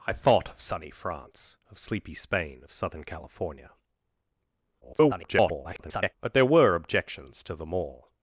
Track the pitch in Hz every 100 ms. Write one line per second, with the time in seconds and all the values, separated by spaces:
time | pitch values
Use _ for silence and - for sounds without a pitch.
0 | - - 139 107 - - - 87 78 -
1 | 92 78 60 - - _ _ 101 - 107
2 | - 80 - 98 78 64 71 - 87 78
3 | 76 82 - - 87 69 - _ _ _
4 | _ _ _ _ _ _ _ _ 60 -
5 | 156 95 - 98 95 78 71 90 - 95
6 | 92 _ 117 135 131 160 120 85 80 95
7 | - - 67 - - 80 80 90 73 64
8 | _ _